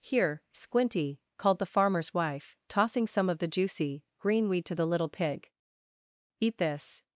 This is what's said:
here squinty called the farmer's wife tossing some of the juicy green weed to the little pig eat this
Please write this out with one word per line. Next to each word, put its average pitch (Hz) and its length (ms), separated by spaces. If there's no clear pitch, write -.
here 170 500
squinty 180 680
called 190 220
the 190 60
farmer's 196 480
wife 156 440
tossing 226 400
some 190 220
of 170 80
the 165 100
juicy 156 560
green 214 300
weed 180 160
to 175 100
the 165 100
little 165 240
pig 151 400
eat 226 180
this 147 460